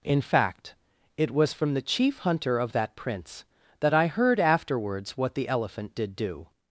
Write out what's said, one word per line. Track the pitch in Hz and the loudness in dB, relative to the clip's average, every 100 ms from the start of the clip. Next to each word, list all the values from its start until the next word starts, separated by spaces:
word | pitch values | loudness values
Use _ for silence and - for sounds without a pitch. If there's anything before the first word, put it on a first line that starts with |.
In | - 143 | 2 0
fact, | - 151 101 - - - _ _ _ | 4 4 2 -2 -20 -20 _ _ _
it | - 156 | -2 0
was | 139 151 | 2 0
from | - 147 | 2 0
the | 135 | 0
chief | - - 262 269 | -2 0 0 0
hunter | 185 165 131 120 | -2 0 0 0
of | 120 | 0
that | 117 110 | -2 -2
Prince | - - 101 - - - _ _ _ | -6 -6 -6 -8 -18 -20 _ _ _
that | 151 | 2
I | 156 165 | 4 2
heard | 208 254 233 | 2 2 4
afterwards | 160 160 - 127 104 98 101 | 4 2 2 -2 -2 -4 -6
what | - 131 | -4 -2
the | - 127 | -2 -2
elephant | 127 107 - 104 | -2 -2 -6 -8
did | - 107 | -6 -6
do. | 98 104 76 87 _ _ | -4 -6 -6 -14 _ _